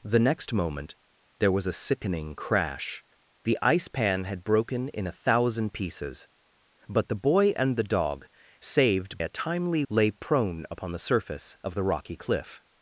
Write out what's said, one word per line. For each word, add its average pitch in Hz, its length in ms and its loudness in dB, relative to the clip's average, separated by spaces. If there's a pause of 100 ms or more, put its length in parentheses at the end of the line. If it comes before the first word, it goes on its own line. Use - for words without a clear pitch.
The 110 160 4
next 127 320 2
moment 78 440 -2 (420)
there 101 140 4
was 92 160 0
a 90 60 0
sickening 85 600 -2
crash 80 720 -4 (380)
the 113 180 0
ice 151 260 2
pan 98 360 0
had 92 200 -8
broken 117 460 0
in 98 180 -4
a 87 40 -4
thousand 113 640 0
pieces. 78 540 -6 (600)
But 107 220 0
the 113 60 -2
boy 180 420 4
and 131 180 2
the 110 140 -2
dog, 76 380 0 (320)
saved 98 600 2
a 80 100 -2
timely 170 600 -2
lay 107 200 4
prone 101 600 0
upon 87 200 -8
the - 140 -2
surface - 580 -2
of 90 120 -6
the 98 80 0
rocky 87 320 -2
cliff. - 460 -4 (200)